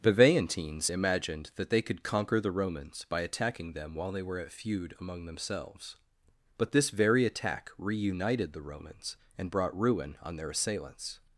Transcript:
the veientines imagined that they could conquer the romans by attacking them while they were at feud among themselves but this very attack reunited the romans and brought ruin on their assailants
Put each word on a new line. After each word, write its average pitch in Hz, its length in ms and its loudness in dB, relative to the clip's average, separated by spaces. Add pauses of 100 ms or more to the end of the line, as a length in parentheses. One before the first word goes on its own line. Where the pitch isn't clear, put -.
the 113 80 6
veientines 95 760 4
imagined 90 680 0
that 95 140 -4
they 113 100 4
could 95 220 -4
conquer 107 360 2
the 101 140 0
romans 85 560 -4
by 82 100 0
attacking 87 540 -2
them 78 220 -8
while 90 180 -4
they 95 100 -4
were 92 160 -6
at 82 140 -10
feud 95 480 -4
among 90 240 -8
themselves - 720 -8 (600)
but 113 140 0
this 139 180 6
very 110 360 6
attack - 520 -4
reunited 101 760 0
the 78 80 -10
romans 73 560 -12 (200)
and 92 140 -6
brought 92 260 0
ruin 92 460 2
on 82 140 -6
their 78 120 -6
assailants - 720 -4 (180)